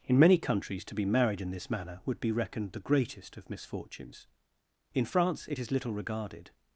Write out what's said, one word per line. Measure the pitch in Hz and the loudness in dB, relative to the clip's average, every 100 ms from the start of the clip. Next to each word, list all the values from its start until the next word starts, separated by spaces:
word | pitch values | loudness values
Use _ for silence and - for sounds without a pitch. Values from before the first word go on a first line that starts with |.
In | - 131 | 4 8
many | 170 185 | 8 8
countries, | - 107 - 95 | 4 -2 -2 -8
to | - | -6
be | 107 | -2
married | 98 123 120 98 | 2 4 2 0
in | 92 | -4
this | 92 - | -6 -4
manner | 107 90 90 | -6 -6 -8
would | - 120 | -6 -2
be | 117 | 0
reckoned | 110 110 117 101 | 0 -2 -4 -6
the | 107 | -8
greatest | - 143 123 - - - | 0 2 2 -6 -14 -18
of | - | -12
misfortunes. | 101 - 98 85 - 67 - - _ _ _ _ _ _ | -12 -8 -8 -8 -12 -14 -14 -20 _ _ _ _ _ _
In | - | -2
France | 120 185 175 - - | 0 2 2 -2 -6
it | 143 | -6
is | 120 | -2
little | 135 123 | -2 -2
regarded. | 104 101 110 107 90 90 _ _ | -4 -4 -4 -6 -10 -16 _ _